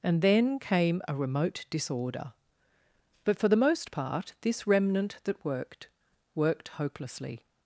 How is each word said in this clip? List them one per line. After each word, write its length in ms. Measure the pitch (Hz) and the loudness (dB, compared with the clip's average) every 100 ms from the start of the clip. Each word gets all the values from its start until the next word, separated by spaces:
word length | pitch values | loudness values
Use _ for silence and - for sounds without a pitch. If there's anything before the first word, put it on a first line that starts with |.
And 180 | 180 170 | 2 4
then 380 | 196 214 247 269 | 6 4 4 -2
came 420 | - 185 170 175 - | 0 2 2 0 -2
a 80 | |
remote 500 | 139 131 139 175 - - | -4 -2 0 0 -4 -6
disorder. 640 | 160 - 127 123 123 - - _ _ _ _ _ _ _ _ | -6 -4 -4 -4 -6 -10 -14 _ _ _ _ _ _ _ _
But 140 | - 202 | -2 2
for 100 | 214 | 4
the 80 | |
most 360 | 214 269 330 - | 4 4 2 -4
part 420 | - 131 139 - - | -6 -4 -4 -6 -4
this 240 | 226 226 | -4 -2
remnant 520 | 208 196 196 190 202 - | 2 4 4 0 -2 -6
that 200 | - 196 | -6 -4
worked, 440 | 156 131 - - - _ _ _ _ | -4 -4 -6 -14 -20 _ _ _ _
worked 360 | - 151 165 - | 0 0 0 -8
hopelessly. 760 | - 147 - 131 - 131 117 _ _ | -6 -6 -6 -12 -10 -10 -10 _ _